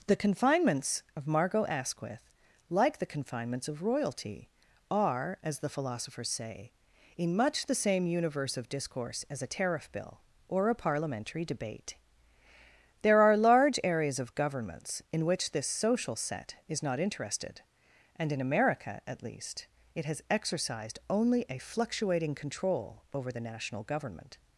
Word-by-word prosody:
The 200 - +7
confinements 205 - +3
of 155 -2 -9
Margot 180 +8 +3
Asquith - - -5 0.4
like 300 - +4
the 185 - -3
confinements 125 -5 -5
of 150 +3 -7
royalty 270 +7 -2 0.4
are, 190 -4 +1
as 155 -4 -3
the 150 - -4
philosophers 120 -4 -5
say, 115 +1 -5 0.5
in 170 0 0
much 280 +8 +3
the 270 - +1
same 190 -5 +3
universe 155 -7 -1
of 125 -2 -7
discourse 135 -3 -5
as 140 -2 -7
a - - -3
tariff 175 -5 -2
bill - - -11 0.3
or 190 +5 +2
a 235 - +4
parliamentary 155 - -2
debate. 110 -9 -8 1.1
There 215 0 +9
are 215 0 +10
large 245 +5 +8
areas 155 -7 +1
of 120 - -8
governments 135 - -3
in 160 0 0
which 180 +1 +2
this 150 -5 -1
social 220 - +1
set - - -5
is 155 -3 -2
not 145 0 -2
interested, 200 +3 -3 0.5
and 160 -3 -2
in 140 -2 -1
America, 135 +3 +2
at - - -10
least, - - -8 0.3
it 165 - -3
has 155 -1 -4
exercised 135 - -1
only 235 +4 +3
a 130 0 -7
fluctuating 180 - -1
control 145 - -3
over 130 -2 -5
the 120 - -8
national 110 -2 -7
government. 135 - -7
155 Hz, 145 wpm, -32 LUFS, 130-200 Hz, 1.1 s, are